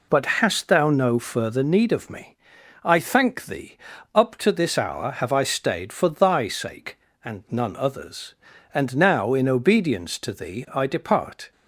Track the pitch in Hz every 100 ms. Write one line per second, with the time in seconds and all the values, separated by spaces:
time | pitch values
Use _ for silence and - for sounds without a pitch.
0 | _ 147 135 - 220 - - 175 151 143
1 | 127 120 - 127 113 123 139 185 233 170
2 | - - - _ _ - - - - 170
3 | - 254 254 - - 76 - - - -
4 | - 214 220 - 214 170 170 - 98 71
5 | 135 - 120 135 131 - - 87 95 -
6 | 175 156 190 165 104 - - - - -
7 | _ _ 120 101 _ 117 113 85 135 127
8 | 80 - - _ - - _ 147 131 127
9 | 190 143 104 135 131 127 151 226 85 101
10 | 87 - - 101 80 101 139 139 139 160
11 | - 185 73 - - _